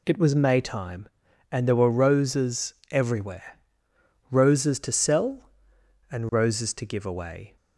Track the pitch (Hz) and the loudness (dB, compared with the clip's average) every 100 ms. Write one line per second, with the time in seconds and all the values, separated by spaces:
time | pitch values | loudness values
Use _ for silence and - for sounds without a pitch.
0 | - 190 160 143 139 131 - 110 90 90 | -2 2 2 4 4 2 0 -10 -10 -12
1 | 104 _ _ _ _ 127 123 120 120 117 | -16 _ _ _ _ -2 2 4 4 4
2 | 135 143 135 139 127 120 - _ _ 139 | 4 4 2 -2 -2 -4 -8 _ _ -2
3 | 120 117 101 90 - - _ _ _ _ | 0 -2 -6 -12 -18 -20 _ _ _ _
4 | _ _ _ 131 135 147 143 135 - - | _ _ _ 4 4 4 0 -2 -4 -2
5 | - 151 233 269 _ _ _ _ _ _ | 2 2 0 -6 _ _ _ _ _ _
6 | _ 120 113 113 113 110 113 - 104 107 | _ -6 -2 0 0 0 -6 -8 -8 -8
7 | 98 90 85 82 101 _ _ | -6 -8 -10 -14 -18 _ _